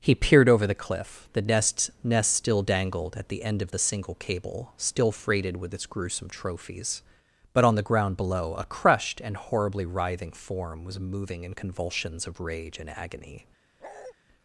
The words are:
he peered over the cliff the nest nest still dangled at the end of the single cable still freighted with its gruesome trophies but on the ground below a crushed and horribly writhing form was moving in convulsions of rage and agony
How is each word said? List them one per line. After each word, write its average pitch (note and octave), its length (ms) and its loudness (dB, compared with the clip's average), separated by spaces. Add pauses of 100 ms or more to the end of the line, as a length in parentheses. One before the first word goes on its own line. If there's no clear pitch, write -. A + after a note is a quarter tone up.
he C3+ 120 6
peered C3+ 340 8
over A2 160 6
the G2+ 100 0
cliff - 580 -8
the F#2 100 0
nest A2 480 2 (120)
nest A2+ 300 2
still G#2 300 2
dangled F#2 520 -2
at G2+ 140 -12
the - 140 -6
end G#2+ 180 -2
of F#2 120 -6
the F2+ 80 -4
single F#2+ 360 -2
cable F#2+ 600 -6
still - 340 2
freighted F#2+ 480 -2
with F2+ 160 -8
its - 140 -8
gruesome F2+ 420 -6
trophies F#2 720 -8 (540)
but B2 100 8
on A2+ 120 8
the G#2 120 0
ground G#2 260 4
below F#2 420 -2
a F#2+ 80 -6
crushed - 560 2
and A2 140 -6
horribly G2+ 520 -2
writhing F2+ 460 -4
form E2+ 520 -8
was G2 140 -10
moving F#2 460 -6
in F#2 100 -8
convulsions F2 720 -6
of E2+ 120 -12
rage E2 400 -6
and E2 120 -10
agony - 560 -12 (1000)